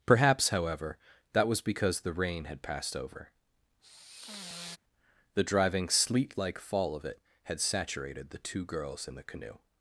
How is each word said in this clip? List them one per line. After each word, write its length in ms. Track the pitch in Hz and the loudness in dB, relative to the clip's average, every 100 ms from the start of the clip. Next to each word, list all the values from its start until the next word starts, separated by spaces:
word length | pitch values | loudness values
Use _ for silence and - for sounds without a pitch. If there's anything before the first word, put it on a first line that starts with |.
Perhaps, 440 | - 120 139 131 - | 8 8 8 6 2
however, 480 | 98 82 78 78 76 - - _ | 2 0 -2 -6 -8 -18 -20 _
that 140 | 107 110 | 2 4
was 140 | 110 | 2
because 400 | - 101 98 87 | 0 2 2 2
the 120 | 90 | -2
rain 320 | 80 90 85 | -2 -2 -2
had 160 | 73 73 | -6 -10
passed 340 | - 71 - | -6 -6 -4
over. 360 | 71 67 - - _ _ _ _ _ - - - - - 208 180 175 175 170 _ _ _ _ _ | -6 -8 -12 -18 _ _ _ _ _ -20 -20 -20 -18 -16 -14 -12 -12 -12 -16 _ _ _ _ _
The 80 | - | 0
driving 460 | 92 98 95 92 90 | 4 4 4 2 2
sleet 480 | - - 123 - - | 2 2 2 0 -2
like 220 | 95 - | -4 -6
fall 360 | - 98 87 | -4 -2 0
of 100 | 76 | -2
it 160 | 71 - _ _ | -8 -10 _ _
had 160 | - 80 | -8 -4
saturated 720 | - 101 85 71 69 67 69 | -2 -2 -4 -6 -8 -10 -12
the 80 | - | -12
two 260 | - 101 | -6 -6
girls 420 | 90 82 71 69 - | -4 -4 -6 -8 -10
in 80 | |
the 80 | 67 | -12
canoe. 360 | - - 57 - _ _ | -12 -12 -12 -16 _ _